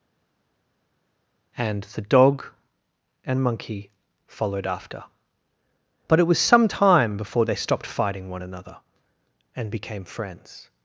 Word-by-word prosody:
And 105 -4 -3
the 110 - -9
Dog 135 +5 +5 0.8
and 130 0 -1
Monkey 110 -5 -4 0.3
followed 100 -3 -5
after. 90 -1 -7 1.0
But 160 - +5
it 175 - +5
was 175 0 +3
some 235 -2 +6
time 175 - +4
before 110 +2 0
they 115 - -2
stopped - - -2
fighting 95 -2 -4
one 90 0 -8
another 90 0 -13 0.8
and 120 -4 -7
became 105 -2 -8
friends. - - -12
110 Hz, 115 wpm, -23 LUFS, 100-130 Hz, 1.0 s, some